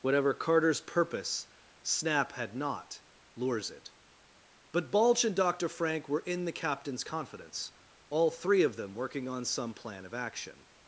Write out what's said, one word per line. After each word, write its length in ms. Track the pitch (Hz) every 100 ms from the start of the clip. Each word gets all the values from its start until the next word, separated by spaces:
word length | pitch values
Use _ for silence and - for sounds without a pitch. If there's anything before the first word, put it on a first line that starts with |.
Whatever 320 | 131 143 139
Carter's 480 | 127 - 165 160 151
purpose, 640 | - 175 170 107 95 - - - - -
Snap 500 | - - 156 151 135
had 220 | 127 113
not 460 | 117 147 101 - - - - -
lures 340 | 117 127 117 98
it. 220 | 71 - _ _ - _ - _ _ _
But 200 | 170 143
Balch 320 | 202 240 240
and 120 | 233
Doctor 340 | 185 180 175 170
Frank 400 | - 165 160 143
were 140 | 147
in 220 | 175 180
the 60 | 175
Captain's 520 | - 160 139 147 123
confidence 720 | - 160 135 92 82 - - - - - -
all 200 | 151 165
three 320 | - 180 196
of 140 | 147 110
them 180 | 101
working 340 | 101 127 139 127
on 160 | 127
some 300 | 117 - 117
plan 320 | 110 117 98 92
of 80 |
action. 540 | 120 120 - - 69 - -